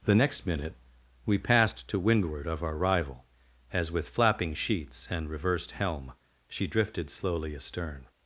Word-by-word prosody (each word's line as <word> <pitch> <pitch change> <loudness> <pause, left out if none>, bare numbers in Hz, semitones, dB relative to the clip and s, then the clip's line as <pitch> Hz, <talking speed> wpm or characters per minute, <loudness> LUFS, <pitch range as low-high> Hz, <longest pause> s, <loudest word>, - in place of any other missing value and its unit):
The 105 - +5
next 135 0 +4
minute 80 -3 -2 0.5
we 100 - +4
passed 110 +3 +4
to 100 - 0
windward 90 -7 +2
of 80 0 -3
our 80 -2 -2
rival, 75 -8 0 0.4
as 85 -3 0
with 85 -1 -2
flapping 105 -9 +3
sheets 80 - -2
and 80 -3 -3
reversed 85 +2 -1
helm 75 -10 -3 0.4
she - - -2
drifted 110 -7 0
slowly 80 -4 -3
astern. 70 -1 -7
85 Hz, 155 wpm, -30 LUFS, 75-100 Hz, 0.5 s, The